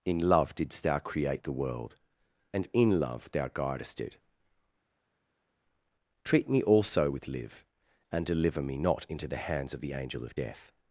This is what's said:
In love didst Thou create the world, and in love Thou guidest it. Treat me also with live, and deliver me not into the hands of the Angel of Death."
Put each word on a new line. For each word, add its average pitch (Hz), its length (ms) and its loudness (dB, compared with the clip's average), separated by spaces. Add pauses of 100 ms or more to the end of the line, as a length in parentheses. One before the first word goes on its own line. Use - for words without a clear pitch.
In 87 140 0
love 85 360 4
didst - 280 -2
Thou 73 160 2
create 69 440 -2
the 76 80 -6
world, 62 440 -4 (580)
and 95 200 -2
in 110 260 6
love 60 320 -2
Thou 69 180 -2
guidest 67 520 -4
it. - 160 -8 (2000)
Treat - 240 2
me 135 140 2
also 101 480 4
with 69 160 -8
live, 64 380 -10 (460)
and 82 140 -2
deliver 82 380 0
me 67 140 -4
not 78 320 0
into 76 180 -8
the 69 100 -6
hands 69 360 -4
of 69 80 -10
the 69 120 -8
Angel 65 320 -8
of 58 100 -14
Death." 60 400 -8 (180)